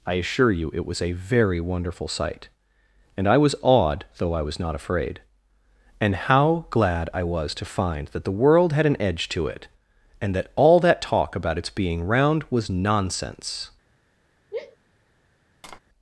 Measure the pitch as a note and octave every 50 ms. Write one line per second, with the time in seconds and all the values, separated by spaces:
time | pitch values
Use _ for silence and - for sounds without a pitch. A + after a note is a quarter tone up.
0 | _ - F2+ F#2 F2 - - - C3 A#2 G2 E2+ E2 D2 - E2+ E2+ - F2 -
1 | F2+ F2 F2+ F2+ F#2 F#2+ C3 A#2+ A2+ G2 F2+ E2+ E2+ F2 F2+ F2+ F2 F2+ E2+ -
2 | D#2 - - - E2 D#2 - - - - _ _ _ _ _ _ _ _ _ _
3 | _ _ _ - F#2+ G2+ A2+ C#3+ D3 C#3+ C#3 - - B2+ C3 A#2+ F2+ D#2 D2 F#2
4 | - _ _ - - E2+ E2+ E2 D2+ D2+ D2+ - F#2 E2 D2+ D2 - - F2+ E2+
5 | C2 - - - _ _ _ _ _ _ _ _ _ _ _ _ _ _ _ _
6 | A2 G#2 F#2+ F2 - - C3 C3+ C#3+ D#3 E3 E3 - - - A#2 G#2+ F2+ E2+ E2+
7 | E2 - - F#2 F2+ E2+ E2+ E2 D2+ C#2+ - - G2+ - - - G2 F2 D#2+ C#2+
8 | D2 - - F2 - G2+ F#2+ G2+ B2 D3 D#3+ E3+ F3+ F3 C#3+ D3+ D#3 D3+ C#3 -
9 | G#2 F#2+ F2 - - - - F#2 D#2 C2 - - - - _ _ _ _ _ _
10 | _ _ _ _ A2 G2+ F2+ F#2 - - _ - C3+ D#3 E3+ F3 D#3+ F3 - -
11 | - - A2+ G2 D2+ - - G2 - E2 D#2+ E2+ E2+ - _ - G2 F2 E2+ E2+
12 | E2+ F#2 A2+ B2+ C#3 D3 D#3 D#3+ C#3+ - B2+ A#2+ G#2 G2 F#2+ F2+ F#2 G#2 G#2+ G#2
13 | F#2+ F2+ - - - A#1 - - - - - - - - _ _ _ _ _ _
14 | _ _ _ _ _ _ _ _ _ _ G4+ B4 - - _ _ _ _ _ _
15 | _ _ _ _ _ _ _ _ _ _ _ _ - - - - _ _ _ _